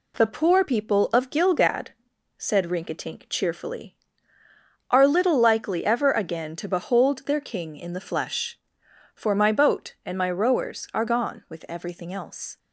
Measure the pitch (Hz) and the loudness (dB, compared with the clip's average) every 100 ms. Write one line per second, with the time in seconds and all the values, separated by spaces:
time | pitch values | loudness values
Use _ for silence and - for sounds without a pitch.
0 | _ - 214 - 330 370 370 226 214 202 | _ 0 0 2 4 4 4 0 2 2
1 | 202 247 262 294 370 330 170 - - _ | 4 2 2 0 2 4 2 0 -10 _
2 | _ _ _ _ - 202 175 175 170 - | _ _ _ _ -2 0 0 -4 -4 -8
3 | 165 160 - - 180 165 147 - 185 _ | -8 -10 -10 -2 -2 -2 -8 -8 -10 _
4 | _ _ _ _ _ _ _ _ _ 262 | _ _ _ _ _ _ _ _ _ 4
5 | 285 311 359 285 226 220 226 175 196 233 | 6 4 2 4 4 4 0 -2 0 2
6 | 285 - 175 170 156 165 175 180 - 240 | 2 0 -2 -6 -6 -8 -4 -4 2 4
7 | 269 277 - 294 277 190 160 147 175 175 | 4 2 -2 -2 -2 -8 -8 -10 -8 -8
8 | - 160 131 - - - _ _ _ _ | -4 -4 -2 -6 -8 -12 _ _ _ _
9 | _ _ 220 202 214 214 285 - - _ | _ _ -2 2 2 4 2 2 -6 _
10 | - 190 180 180 233 226 - - - 208 | -8 -4 -2 0 0 0 -2 -10 -6 -4
11 | 226 240 196 98 _ 160 - 175 175 175 | 0 0 -2 -8 _ -16 -10 -8 -8 -10
12 | 170 190 151 - - - _ | -10 -10 -10 -14 -16 -16 _